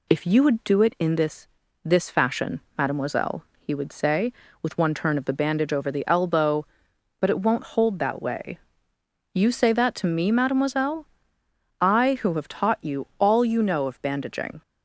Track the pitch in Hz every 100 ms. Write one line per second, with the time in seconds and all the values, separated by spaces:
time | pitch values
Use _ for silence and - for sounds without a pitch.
0 | _ 165 175 220 285 226 - 196 226 -
1 | 160 165 156 - - _ _ _ 160 175
2 | - - 131 - - - _ - 139 143
3 | 135 - - - _ _ - 143 143 -
4 | 147 156 240 - - _ 156 - 160 151
5 | 160 147 131 139 147 156 156 143 139 143
6 | - 175 180 165 151 151 - _ _ _
7 | _ _ 190 190 208 233 - - 226 185
8 | 135 - 123 117 - 175 _ _ _ _
9 | _ _ _ 185 220 - 233 226 247 -
10 | 175 165 180 233 262 262 - 269 269 320
11 | 302 _ _ _ _ _ _ _ 185 214
12 | 254 262 202 160 - - 208 - 156 139
13 | - _ 202 226 240 226 214 160 135 -
14 | 139 139 131 - - 160 _ _